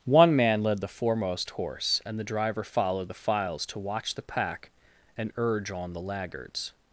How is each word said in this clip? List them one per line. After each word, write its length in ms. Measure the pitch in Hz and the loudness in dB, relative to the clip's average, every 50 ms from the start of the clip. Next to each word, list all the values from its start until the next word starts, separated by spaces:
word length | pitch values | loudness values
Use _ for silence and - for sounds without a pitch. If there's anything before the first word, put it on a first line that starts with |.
| _ | _
One 300 | 123 131 156 170 170 156 | 6 8 10 10 10 8
man 280 | 135 120 113 110 107 107 | 6 6 6 4 4 2
led 180 | 107 107 98 | 2 0 0
the 60 | 101 | -2
foremost 640 | 95 - - 120 117 113 113 104 92 90 90 - - | -8 -6 -2 0 0 0 0 0 -2 -2 -4 -6 -8
horse, 500 | - - 92 76 65 - - - - - - | -6 -6 -4 -4 -6 -6 -2 -2 -2 -2 -4
and 140 | 104 107 110 | -6 -8 -6
the 40 | 107 | -6
driver 400 | 104 110 107 110 110 107 110 104 | -4 -2 -2 -2 -2 -2 -4 -8
followed 460 | - - 120 101 92 95 95 92 | -2 0 0 2 2 0 -2 -4
the 60 | 87 | -6
files 520 | - - - - 107 104 98 90 82 73 - | -10 -4 -2 0 0 0 0 -2 -4 -6 -8
to 120 | - - 107 | -8 -8 -8
watch 360 | 98 101 104 110 - - - | -6 -6 -6 -4 -6 -6 -8
the 80 | - - | -8 -12
pack 480 | - - 123 104 87 82 - - - _ _ _ _ _ _ _ _ _ | -6 -4 -2 -2 -2 -4 -10 -14 -20 _ _ _ _ _ _ _ _ _
and 160 | - 110 104 - | -6 -6 -6 -4
urge 340 | - 117 117 110 107 101 98 | -2 -2 0 0 -2 -4 -6
on 220 | 95 90 90 90 87 | -8 -8 -8 -8 -8
the 80 | 85 | -8
laggards. 720 | 90 98 98 98 92 85 - 69 62 - - - - - _ _ _ _ | -8 -6 -6 -6 -6 -8 -10 -12 -14 -10 -10 -10 -10 -10 _ _ _ _